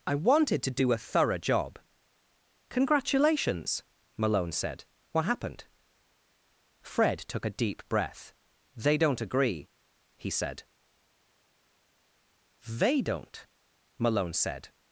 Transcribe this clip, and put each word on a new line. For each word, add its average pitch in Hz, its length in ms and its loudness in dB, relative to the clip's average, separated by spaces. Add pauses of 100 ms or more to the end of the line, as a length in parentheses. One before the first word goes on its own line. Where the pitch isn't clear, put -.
I 139 100 0
wanted 214 480 4
to 131 80 -2
do 123 200 2
a 113 60 4
thorough 120 400 2
job." 90 420 0 (880)
"Congratulations," 269 1120 0 (340)
Malone 104 340 2
said. 78 340 -6 (260)
"What 160 140 0
happened?" 175 400 -6 (1160)
Fred 135 380 0
took - 280 -6
a 110 40 0
deep - 400 -4
breath. - 440 -4 (420)
"They 147 220 2
don't 143 240 2
agree," 107 480 -2 (480)
he - 120 -6
said. 71 340 -4 (2000)
"They 165 340 0
don't?" - 460 -6 (520)
Malone 107 340 0
said. - 360 -6 (220)